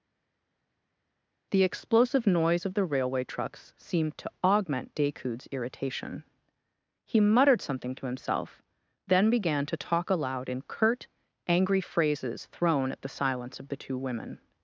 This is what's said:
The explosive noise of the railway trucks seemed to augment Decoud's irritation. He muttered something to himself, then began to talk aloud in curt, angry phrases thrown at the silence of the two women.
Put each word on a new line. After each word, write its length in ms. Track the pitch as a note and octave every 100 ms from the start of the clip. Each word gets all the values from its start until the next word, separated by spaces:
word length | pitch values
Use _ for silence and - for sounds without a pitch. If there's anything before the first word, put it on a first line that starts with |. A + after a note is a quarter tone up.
| _ _ _ _ _ _ _ _ _ _ _ _ _ _ _
The 120 | G3
explosive 640 | F#3+ - - A3+ B3 C4+ G#3+
noise 360 | F3 E3 E3+
of 120 | F#3+ G3
the 80 |
railway 400 | F3+ C#3 B2+ C3
trucks 500 | C3 - A#2+ - - _
seemed 420 | - E3+ D#3 -
to 120 | - _
augment 500 | F#3 G#3 F3+ B2+ -
Decoud's 540 | - D3 - C3 A#2 -
irritation. 720 | C3+ B2 - C#3 - - F2+ - _ _ _ _ _ _ _ _
He 140 | A3
muttered 400 | G#3 A3+ C#4 B3
something 360 | - C3 B2+ C3
to 100 | B2+
himself, 560 | C3 - F2 E2+ - _ _ _ _ -
then 240 | F#3 G#3+
began 340 | A#3+ F#3 D3 D3
to 100 | D#3+
talk 360 | - E3+ -
aloud 360 | F3+ C3 C3 B2+
in 140 | B2+
curt, 460 | - - A3 B3 - _ _ _ -
angry 340 | F3 F#3+ F#3+
phrases 640 | - - D3+ D3 B2+ - -
thrown 460 | - F3 D3 C3
at 100 | C3+
the 60 | C#3+
silence 500 | - C3+ B2+ B2 -
of 120 | C#3
the 60 | C#3+
two 220 | - C3
women. 400 | C3 A#2+ G#2 - _ _